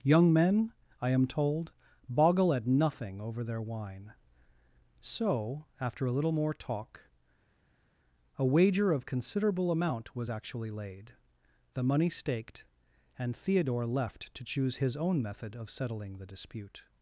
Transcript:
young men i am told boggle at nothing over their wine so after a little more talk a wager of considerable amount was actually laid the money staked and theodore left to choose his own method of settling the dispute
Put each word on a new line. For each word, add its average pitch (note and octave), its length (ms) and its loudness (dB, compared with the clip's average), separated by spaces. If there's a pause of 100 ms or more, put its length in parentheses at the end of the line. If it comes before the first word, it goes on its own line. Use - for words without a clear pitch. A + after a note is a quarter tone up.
young D#3+ 300 6
men G3 380 4 (280)
i B2+ 120 0
am C3 160 4
told D3+ 460 -2 (360)
boggle E3 460 4
at A#2 100 -2
nothing B2 560 2
over A#2 220 -6
their A2+ 180 -4
wine G#2+ 520 -8 (880)
so D3 680 -2 (140)
after B2+ 280 -2
a B2 40 0
little C#3+ 200 2
more D#3 240 0
talk - 460 -8 (1400)
a C3+ 80 2
wager F#3 440 4
of C3+ 140 0
considerable F3+ 680 -2
amount D#3+ 460 -2
was A#2+ 140 -4
actually A2 420 -8
laid G#2 440 -10 (580)
the B2+ 100 -4
money D3 260 2
staked - 540 -6 (560)
and A#2+ 160 -2
theodore C3 520 0
left A#2+ 480 -4
to B2 100 -12
choose C3 320 -2
his B2+ 180 0
own E3 260 0
method G#2+ 360 -8
of A2+ 120 -10
settling G#2 500 -6
the F#2+ 80 -12
dispute G2+ 580 -12 (180)